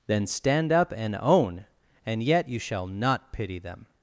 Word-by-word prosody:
Then 105 -1 0
stand 150 - +1
up 170 +1 +4
and 110 -2 -5
own! 120 - +3 0.4
And 110 0 -3
yet 160 +2 +3
you 120 -2 -5
shall 90 -3 -5
not 130 +7 -2
pity 95 -5 -7
them - - -15
115 Hz, 180 wpm, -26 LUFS, 100-155 Hz, 0.4 s, up